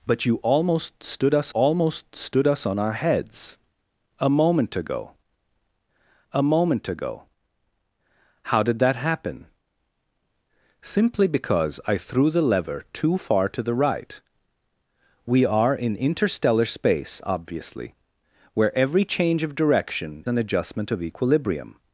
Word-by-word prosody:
"But 120 - +1
you 115 -2 +2
almost 160 +4 0
stood 135 +2 +1
us 145 -1 +2
almost 155 +3 0
stood 135 +2 0
us 145 -1 +2
on 95 +1 -1
our 110 +1 -1
heads, 160 +8 -2 0.6
a 135 - +2
moment 155 +3 +3
ago - - -5 1.2
a 140 - +1
moment 155 - +2
ago! - - -6 1.2
How - - +2
did 120 -1 0
that 130 0 +3
happen?" 160 +5 -4 1.3
"Simply 205 -2 +2
because 80 - -1
I - - +2
threw 135 +5 +1
the 170 +1 +2
lever 100 - 0
too 160 +4 0
far 95 - +1
to 120 - -5
the 120 +1 -2
right. 140 +2 -1 1.0
We 130 +2 +4
are 115 +5 +3
in 120 -4 -3
interstellar 135 - +2
space, - - 0
obviously, 85 -8 -6 0.6
where 110 +2 +2
every 145 +10 +3
change 165 -4 +1
of 150 -3 -7
direction 85 - 0
an 120 0 0
adjustment 105 -1 -2
of - - -2
equilibrium." 125 - -1
135 Hz, 130 wpm, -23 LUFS, 115-155 Hz, 1.3 s, We